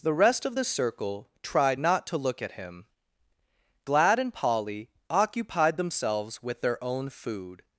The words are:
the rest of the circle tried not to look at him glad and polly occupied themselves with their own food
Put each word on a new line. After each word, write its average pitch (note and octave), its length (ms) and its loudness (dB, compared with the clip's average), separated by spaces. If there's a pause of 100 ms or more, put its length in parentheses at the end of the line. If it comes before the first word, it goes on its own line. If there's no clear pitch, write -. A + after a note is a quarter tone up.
the D#3 100 0
rest G3+ 320 4
of B3 120 -2
the B3+ 100 -2
circle A2 640 -4 (140)
tried C3+ 380 2
not E3 300 0
to E3+ 100 -4
look C3 240 -2
at G#2 100 -6
him F2 340 -12 (960)
glad E3 340 4
and B3+ 160 -4
polly G#2+ 560 -2 (200)
occupied E3+ 680 0
themselves A2 680 -4
with A#2+ 180 -6
their B2 220 -2
own C3 280 -4
food F#2 540 -8 (140)